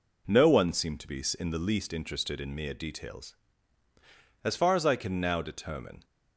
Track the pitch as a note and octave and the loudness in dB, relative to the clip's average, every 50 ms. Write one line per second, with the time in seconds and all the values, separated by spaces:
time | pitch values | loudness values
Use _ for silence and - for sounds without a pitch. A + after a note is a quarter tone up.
0 | _ _ _ _ _ - G2 A#2+ D3 E3 D3 A2+ F#2 F2 E2 - - E2 D2 D2 | _ _ _ _ _ 4 6 6 8 8 8 6 6 4 0 -2 -4 -4 -6 -6
1 | - - C#2+ C2+ C#2 - - - E2+ E2+ D#2+ D#2+ E2+ G2+ A2 G2 - - E2 D#2+ | -8 -10 -8 -6 -4 -6 -6 -4 -4 -4 -2 -2 0 0 0 -2 -2 -4 -6 -6
2 | D#2 - - C#2+ - - D2+ C#2 C#2+ C#2 C#2+ D2+ D#2 C#2+ C#2 - E2 D#2 D2+ - | -6 -6 -6 -6 -4 -6 -6 -6 -6 -8 -6 -6 -6 -6 -8 -8 -8 -10 -10 -10
3 | - A1 - G1+ - - _ _ _ _ _ _ _ _ _ _ _ _ _ _ | -12 -12 -12 -14 -16 -18 _ _ _ _ _ _ _ _ _ _ _ _ _ _
4 | _ - - - _ _ _ _ _ A2 - - E3+ F3+ F#3+ F3 D3+ D#3 B2+ A#2+ | _ -20 -20 -20 _ _ _ _ _ -4 0 2 4 4 4 4 4 2 2 2
5 | - G2+ F#2 F2+ F2+ F2 F2 E2+ D#2+ D#2 - - - E2 D#2 C2+ A1 G1+ G1+ G1+ | 0 -4 -2 0 0 2 0 0 -2 -4 -10 -10 -8 -8 -8 -8 -10 -12 -16 -18
6 | - _ _ _ _ _ _ | -20 _ _ _ _ _ _